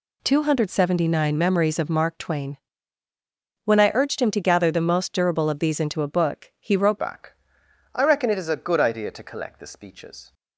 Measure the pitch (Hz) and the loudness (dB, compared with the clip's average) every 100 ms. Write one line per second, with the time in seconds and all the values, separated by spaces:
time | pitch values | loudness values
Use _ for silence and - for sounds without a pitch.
0 | _ _ - 285 294 262 208 - 180 175 | _ _ 0 0 2 0 0 0 0 2
1 | 165 165 151 151 175 180 160 151 156 156 | 2 0 0 0 0 2 0 0 -2 0
2 | 160 _ - 151 139 143 _ _ _ _ | -2 _ -8 -6 -6 -12 _ _ _ _
3 | _ _ _ _ _ _ - 214 208 - | _ _ _ _ _ _ 2 4 4 2
4 | 285 - 233 202 180 175 170 160 165 175 | -2 0 0 0 2 2 2 2 0 0
5 | - - 180 160 156 147 160 151 151 160 | -2 0 0 2 0 0 -2 0 -4 -2
6 | 147 175 156 - - _ - 196 202 - | -2 0 -2 -4 -16 _ -2 2 2 0
7 | - - - _ _ _ _ _ _ - | -6 -8 -20 _ _ _ _ _ _ -2
8 | 294 277 226 196 160 147 - 170 123 113 | 2 2 2 -2 -2 -4 0 2 2 0
9 | 104 - - 110 - _ 85 - 101 - | -8 -10 -14 -10 -12 _ -18 -16 -20 -18
10 | - - - _ _ | -20 -20 -20 _ _